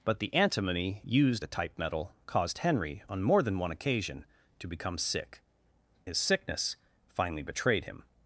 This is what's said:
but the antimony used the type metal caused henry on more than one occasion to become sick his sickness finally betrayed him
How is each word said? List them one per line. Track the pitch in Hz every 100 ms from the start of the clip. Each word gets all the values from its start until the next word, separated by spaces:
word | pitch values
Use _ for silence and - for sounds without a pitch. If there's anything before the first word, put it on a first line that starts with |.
but | - 107
the | 104
antimony | 165 202 - 95 87 92 101
used | - 123 143 117
the | 78
type | - 87 -
metal | 82 80 78 -
caused | - 107 85 -
henry | 175 143 78 71 -
on | 98
more | 101 196
than | 123 95
one | 90
occasion | 82 143 117 92 69 - _ _ _
to | 92
become | 85 95 87
sick | - - - - _ _ _ _ _ _ -
his | 85
sickness | - 113 - - - - _ _ _
finally | - 87 78
betrayed | 73 - 127 101
him | - - - _